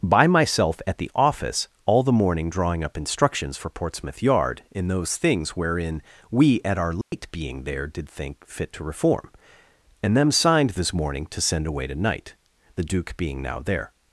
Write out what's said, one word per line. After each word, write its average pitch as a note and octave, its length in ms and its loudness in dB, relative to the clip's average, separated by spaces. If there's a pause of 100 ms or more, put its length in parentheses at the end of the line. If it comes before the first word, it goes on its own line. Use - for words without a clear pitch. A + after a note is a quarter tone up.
By G2+ 220 6
myself D3 600 2
at F#2+ 100 -4
the - 160 -6
office C3 540 0 (180)
all A2+ 160 4
the C3 100 2
morning F2 380 2
drawing E2+ 340 0
up - 140 -6
instructions D2+ 580 -2
for - 140 -10
Portsmouth - 540 -8
yard F#2 480 2
in F#2+ 160 -4
those F2+ 280 -2
things G#2 360 0
wherein E2 500 -4 (300)
we B2+ 340 6
at F#2+ 140 0
our E2+ 120 0
late - 400 -8
being C2+ 340 -8
there C#2 200 -6
did D2+ 240 -10
think - 380 -10
fit - 260 -8
to - 120 -12
reform, - 480 0 (680)
and G2+ 160 4
them D3 140 6
signed D3+ 400 4
this F2+ 220 -2
morning D2+ 340 -2
to - 140 -10
send D#2 260 0
away C#2+ 220 -4
to C#2 80 -6
night, - 400 -4 (400)
the F#2 80 -2
Duke F2+ 320 -2
being C#2 260 -4
now B1 160 -6
there. D2+ 340 -4 (200)